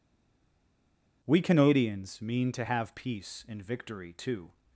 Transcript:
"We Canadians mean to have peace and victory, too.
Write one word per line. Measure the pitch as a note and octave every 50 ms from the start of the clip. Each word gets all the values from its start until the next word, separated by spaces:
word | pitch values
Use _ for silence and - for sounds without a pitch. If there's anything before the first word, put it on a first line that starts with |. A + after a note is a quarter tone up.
| _ _ _ _ _ _ _ _ _ _ _ _ _ _ _ _ _ _ _ _ _ _ _ _ _
"We | B2 C#3+ F#3
Canadians | F3 - F3+ D#3 C#3 C#3+ C#3+ C#3 A#2+ G#2+ G#2 G2 F#2+ F#2 - -
mean | G#2+ A2 A#2+ B2 B2 B2+
to | B2 -
have | A#2 - B2 A#2 A#2 G#2 _
peace | - - C3 A#2+ G2+ F2 - - - - -
and | A2 G#2 F#2+
victory, | F#2 B2 B2 - - A2 G2 F2+ E2+ F2
too. | - - C3 A#2+ G2 E2 E2 _ _ _ _ _